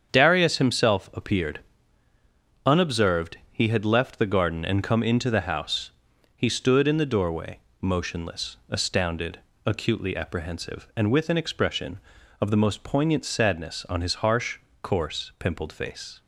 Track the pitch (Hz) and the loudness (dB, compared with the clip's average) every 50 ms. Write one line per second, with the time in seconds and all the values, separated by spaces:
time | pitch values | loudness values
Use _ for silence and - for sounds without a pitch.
0 | _ _ - 131 139 160 180 180 175 151 - - 143 123 117 - - 113 104 95 | _ _ 4 6 6 6 6 4 2 2 2 2 0 2 2 4 4 4 4 2
1 | - - - - - - 107 92 82 76 - - - _ _ _ _ _ _ _ | -2 -8 -14 -14 -4 -2 0 0 0 -2 -6 -10 -16 _ _ _ _ _ _ _
2 | _ _ _ _ _ _ _ _ _ _ _ _ _ 135 143 175 185 156 120 110 | _ _ _ _ _ _ _ _ _ _ _ _ _ 4 4 4 4 2 2 2
3 | 107 95 87 85 82 - - - - _ _ - 113 110 117 110 98 107 110 120 | 4 4 4 2 -2 -4 -12 -20 -20 _ _ 0 2 2 2 0 2 4 2 2
4 | 131 - - _ 113 101 95 95 87 85 82 82 82 87 98 101 95 - 117 113 | 2 0 -2 _ -2 2 2 2 2 2 0 -2 -2 0 0 0 2 2 0 2
5 | 110 113 117 120 120 127 110 101 - - 80 76 76 - - - - - _ _ | 2 2 2 2 2 2 0 0 0 -2 -4 -4 -4 -6 -8 -8 -8 -12 _ _
6 | _ _ _ _ _ _ _ _ - 117 - - - 127 127 135 143 147 151 160 | _ _ _ _ _ _ _ _ -2 -2 -2 0 2 4 4 4 4 2 2 0
7 | 151 139 117 101 90 85 82 80 - - - - _ _ _ _ - 95 92 87 | 0 0 0 0 0 0 -2 -6 -8 -10 -14 -18 _ _ _ _ -2 -2 0 0
8 | 85 - - 85 85 87 - - - - - _ _ _ 110 107 - - - 101 | -2 -4 -8 -8 -10 -10 -10 -10 -12 -12 -12 _ _ _ -6 -6 -6 -2 -2 -2
9 | 90 85 85 80 85 82 - - _ _ _ _ _ 110 104 - - - 113 - | 0 0 -4 -4 -6 -8 -10 -14 _ _ _ _ _ -4 -4 -2 0 -2 -2 -2
10 | 92 95 92 85 82 - - 90 78 85 85 85 - - - - - _ _ 120 | -2 -6 -4 -6 -6 -6 -6 -8 -6 -8 -10 -10 -10 -10 -12 -12 -14 _ _ -2
11 | 107 104 120 156 156 - 170 165 160 - - - 104 87 - - 78 76 87 95 | 0 2 2 2 0 0 -2 -2 -2 -6 -4 -2 -2 -2 -2 -6 -8 -8 -12 -14
12 | _ - - - - _ _ _ 110 104 107 104 107 107 101 - _ - - 139 | _ -20 -20 -20 -20 _ _ _ -2 2 4 4 4 2 0 -4 _ -2 0 0
13 | 147 160 156 135 - - - - 113 104 90 80 80 78 - - - - 90 87 | 2 2 0 0 -2 -4 -2 0 2 2 0 -2 -6 -10 -10 -12 -6 -4 -4 -2
14 | 90 87 - - - 110 113 120 - - - - _ _ _ _ - - 104 90 | -2 -2 -4 0 0 2 2 0 -2 -4 -10 -10 _ _ _ _ -4 -2 0 0
15 | 80 73 - - - - _ _ - 92 80 - 80 76 - - - - - - | 0 -4 -6 -12 -12 -12 _ _ -4 -4 -4 -4 -8 -10 -8 -10 -10 -10 -10 -14
16 | - - - - _ | -16 -16 -18 -20 _